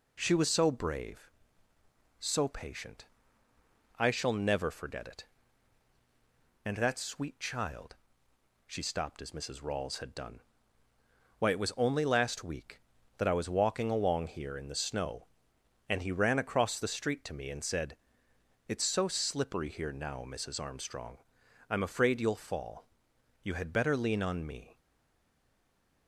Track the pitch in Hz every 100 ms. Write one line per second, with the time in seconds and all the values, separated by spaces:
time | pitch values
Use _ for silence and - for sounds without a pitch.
0 | _ - - 170 156 - 160 123 82 71
1 | 57 - - _ _ _ _ _ _ _
2 | _ _ - - 139 - 73 - - 98
3 | - _ _ _ _ _ _ _ _ -
4 | 120 120 131 110 101 101 85 - 80 64
5 | 60 - - _ _ _ _ _ _ _
6 | _ _ _ _ _ _ 104 101 120 127
7 | - - 143 _ - 127 95 64 - -
8 | _ _ _ _ _ _ _ - - -
9 | 73 - 78 80 - 69 71 71 67 -
10 | 64 - 60 - _ _ _ _ _ _
11 | _ _ _ _ 107 95 101 - 123 143
12 | 147 120 120 - 87 71 - - _ _
13 | _ - 98 87 85 90 107 - 113 113
14 | 98 85 82 - 69 69 69 - - 107
15 | 80 57 - _ _ _ _ _ - 95
16 | 92 92 104 131 - 131 113 - 107 -
17 | 147 143 - 73 69 71 - 87 78 -
18 | _ _ _ _ _ _ - 107 - -
19 | 190 - - 139 131 95 76 - 76 69
20 | 76 65 64 64 - - 71 65 - 67
21 | 60 64 _ _ _ - - 101 92 -
22 | 127 120 113 104 - 82 60 53 _ _
23 | _ _ _ _ 101 87 85 104 143 139
24 | 117 107 95 90 78 65 - - _ _
25 | _ _ _ _ _ _ _ _ _ _